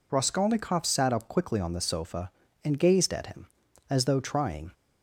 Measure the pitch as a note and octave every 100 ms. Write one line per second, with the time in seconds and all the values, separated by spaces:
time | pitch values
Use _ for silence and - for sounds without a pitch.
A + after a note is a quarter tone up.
0 | _ - - F#3 G#3 A3+ - F3 - -
1 | C3 A#2 - - - G#2+ E2+ E2+ - E2
2 | G2 F2 F#2+ _ _ _ D3+ C#3 F3 F#3+
3 | - - - - - _ _ _ _ C3+
4 | B2 C3+ - C#3+ C3 D#2 E2 _ _ _